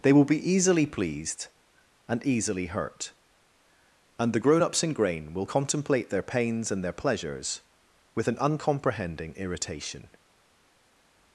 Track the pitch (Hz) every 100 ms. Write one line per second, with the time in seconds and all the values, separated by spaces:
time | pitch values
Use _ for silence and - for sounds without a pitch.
0 | 135 143 139 156 165 190 180 170 143 -
1 | 87 73 78 - - _ _ _ _ _
2 | - 120 147 120 104 92 90 95 73 -
3 | - _ _ _ _ _ _ _ _ _
4 | _ - 117 110 120 165 170 - 165 143
5 | 101 82 76 87 98 139 139 151 143 131
6 | - 98 - 127 117 113 110 98 90 -
7 | 147 104 80 67 69 - _ _ _ _
8 | _ - 113 117 139 151 - 139 135 107
9 | 87 80 80 80 95 87 - 78 - 71
10 | - _ _ _ _ _ _ _ _ _
11 | _ _ _